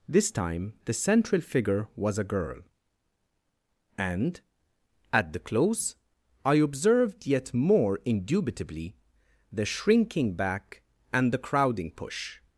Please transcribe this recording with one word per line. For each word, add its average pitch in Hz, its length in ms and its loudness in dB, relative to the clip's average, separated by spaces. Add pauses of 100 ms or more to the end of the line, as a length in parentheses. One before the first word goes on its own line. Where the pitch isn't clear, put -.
This 190 240 2
time, 90 420 -4 (120)
the 120 80 -4
central 208 480 2
figure 104 540 0
was 104 220 -2
a 107 60 -2
girl; 90 380 -4 (1400)
and, 98 440 -4 (720)
at 90 180 2
the - 80 -6
close, 175 560 0 (480)
I 143 120 4
observed, 175 720 2
yet 131 260 0
more 127 500 4
indubitably, 101 920 -2 (580)
the 104 120 0
shrinking 202 680 2
back, 95 460 -6 (320)
and 127 180 2
the 127 60 -2
crowding 123 540 0
push. - 500 -12 (180)